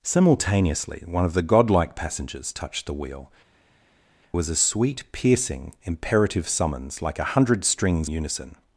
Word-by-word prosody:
Simultaneously 100 - +2
one 90 +1 -1
of 85 - -3
the 90 - +2
godlike 95 -1 +4
passengers - - -7
touched - - -8
the - - -7
wheel, 70 -2 -11 1.0
was 85 -1 -1
a 80 - -4
sweet, 125 - +2
piercing, 125 - 0
imperative 90 +1 0
summons 70 -7 -3
like - - -5
a - - -2
hundred 120 -7 +2
strings 85 -6 +2
unison. 80 -1 -6
90 Hz, 135 wpm, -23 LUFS, 80-110 Hz, 1.0 s, godlike